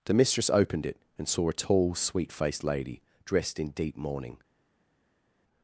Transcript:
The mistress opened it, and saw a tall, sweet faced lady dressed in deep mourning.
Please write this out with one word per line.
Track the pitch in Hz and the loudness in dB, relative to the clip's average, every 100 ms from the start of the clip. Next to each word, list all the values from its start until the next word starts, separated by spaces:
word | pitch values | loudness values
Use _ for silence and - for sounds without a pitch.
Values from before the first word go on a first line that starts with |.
The | - | 2
mistress | 107 131 - - | 4 4 4 4
opened | 104 98 80 71 | 4 4 0 -4
it, | - _ - | -10 _ -6
and | 78 | -4
saw | - 82 | 0 0
a | |
tall, | - - 98 90 87 | -2 2 4 4 0
sweet | - 92 80 | -2 -2 -4
faced | - 76 - 73 | -2 -4 -2 -4
lady | 71 64 58 _ _ | -4 -6 -12 _ _
dressed | - 95 - - | -2 -2 -2 -6
in | 78 | -6
deep | 69 80 - | -4 -6 -4
mourning. | 73 69 62 - _ _ _ _ _ _ _ _ _ _ _ _ | -6 -6 -8 -14 _ _ _ _ _ _ _ _ _ _ _ _